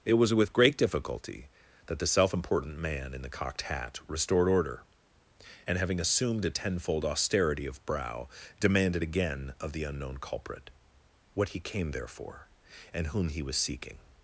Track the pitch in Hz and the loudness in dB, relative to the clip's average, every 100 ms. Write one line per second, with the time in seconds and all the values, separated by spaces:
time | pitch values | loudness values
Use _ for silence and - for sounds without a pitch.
0 | 101 113 117 110 104 - 127 147 120 73 | 4 4 6 6 4 6 6 6 0 0
1 | 69 57 - 50 - _ - _ - 85 | -4 -8 -10 -14 -16 _ -20 _ -10 -4
2 | 87 - 95 92 87 87 69 76 80 69 | 2 4 4 2 0 0 0 -6 -6 -4
3 | 65 65 65 - 65 - - 67 60 - | -6 -8 -10 -6 -6 -6 -6 -6 -6 -12
4 | - 78 - 92 90 92 73 62 - _ | -8 -4 2 4 6 4 2 -6 -16 _
5 | _ _ _ _ - - - 90 90 90 | _ _ _ _ -20 -14 -4 -2 0 0
6 | 82 - 123 113 92 - 101 90 - 78 | 0 2 2 2 -2 -2 -2 -2 0 0
7 | 76 73 - 104 82 71 69 - - 73 | 0 -2 2 4 4 0 -4 -8 -4 -4
8 | 62 57 62 - - - 101 98 95 87 | -4 -8 -12 -16 -20 0 4 4 4 2
9 | 82 87 87 69 67 - 80 78 73 71 | 0 0 0 -2 -8 -8 -8 -6 -6 -6
10 | 67 65 - 65 - - - - _ _ | -8 -10 -8 -8 -8 -12 -14 -20 _ _
11 | _ _ _ - 101 92 - 107 80 64 | _ _ _ -4 -2 -4 -6 -4 -2 -4
12 | 60 - - - - _ _ - - 85 | -8 -12 -14 -14 -20 _ _ -20 -10 -4
13 | 76 104 85 73 69 - - 62 - - | -2 0 0 -2 -4 -2 -4 -6 -10 -16
14 | - - | -20 -20